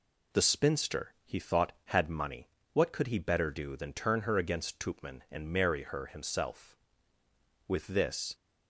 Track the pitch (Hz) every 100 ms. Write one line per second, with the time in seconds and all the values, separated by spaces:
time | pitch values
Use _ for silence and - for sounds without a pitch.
0 | _ _ _ 101 - - 143 156 - 67
1 | - _ _ 95 - 85 85 _ - 95
2 | 80 80 73 62 - _ _ 143 165 -
3 | 123 110 82 87 80 73 71 69 73 -
4 | 110 113 107 104 87 85 - - - -
5 | 69 65 - 73 78 90 90 76 67 71
6 | 67 78 - - 67 - - _ _ _
7 | _ _ _ _ _ _ - 92 - 95
8 | 71 - - - _ _